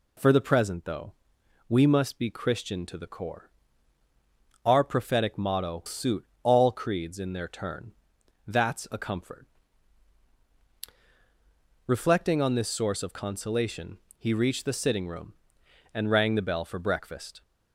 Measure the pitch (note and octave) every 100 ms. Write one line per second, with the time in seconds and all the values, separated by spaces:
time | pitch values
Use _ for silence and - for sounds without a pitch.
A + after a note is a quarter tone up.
0 | _ - C3+ C3+ - C3 G#2 F2 E2+ D2+
1 | F2+ _ _ _ _ _ _ A#2 D3 C#3+
2 | C3+ - A#2 - - A#2+ - F#2+ F2 F2
3 | E2+ - F2 D2 - _ _ _ _ _
4 | _ _ _ _ _ _ A2+ C3 C3+ B2+
5 | - A#2+ A2 - G2+ F#2+ F2+ E2+ - -
6 | C3 G2+ _ _ A#2+ B2 B2+ - B2 F#2+
7 | E2 F#2 F#2 F#2 E2+ - F#2+ D#2 G#2+ _
8 | _ _ _ _ - A#2 A#2 - - G#2+
9 | - F#2+ - - - _ _ _ _ _
10 | _ _ _ _ _ _ _ _ - _
11 | _ _ _ _ _ _ _ _ - B2
12 | E3 F3 - D#3 C3+ A#2+ A2 - A2 G2
13 | F#2+ - G2+ G2 A2 A2+ A2+ - F2 F#2+
14 | _ - A2+ A2 B2 - - C3+ C#3 G#2
15 | F2+ E2 - - _ _ _ _ _ A2+
16 | G#2+ G#2+ G#2+ A2 F#2+ E2+ E2+ F#2 F#2+ E2+
17 | - C#2+ - - _ _ _